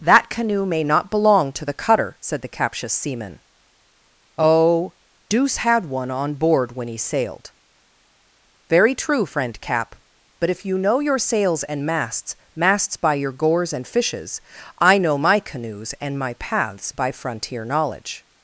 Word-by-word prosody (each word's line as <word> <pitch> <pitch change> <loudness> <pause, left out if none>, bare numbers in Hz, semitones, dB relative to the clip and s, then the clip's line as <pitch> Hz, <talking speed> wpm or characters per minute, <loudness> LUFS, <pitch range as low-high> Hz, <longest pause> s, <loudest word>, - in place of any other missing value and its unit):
"That 200 +9 +7
canoe 210 -4 -1
may 165 -4 -1
not 150 +6 +2
belong 210 -9 +4
to 140 - -7
the 145 -2 -5
cutter," 225 +6 +2
said - - -4
the - - -12
captious - - -2
seaman. 115 - -3 1.0
"Oh 160 +2 +4 0.3
deuce 260 +6 +2
had 235 -6 +2
one 130 -2 -5
on 140 +3 -3
board 145 -5 +2
when 120 -1 -8
he 115 -1 -9
sailed." 110 - -3 1.2
"Very 205 +10 +6
true, 280 - 0
friend 130 -8 -4
Cap; - - -3 0.4
but 170 +1 0
if 180 +2 -5
you 190 0 -1
know 205 +7 +2
your 285 -2 +1
sails 200 - +1
and 145 -1 -5
masts 155 -8 -2 0.2
masts 195 +4 +2
by 155 -3 +2
your 140 -1 -3
gores 160 +5 +1
and 125 - -6
fishes, 240 0 -2 0.4
I 185 +3 +7
know 160 -6 +2
my 175 +8 +4
canoes 115 - -9
and 140 -1 -6
my 130 -3 -4
paths 100 -4 -3
by 130 0 -3
frontier 120 -1 -7
knowledge. 145 +4 -4
160 Hz, 160 wpm, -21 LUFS, 130-195 Hz, 1.2 s, That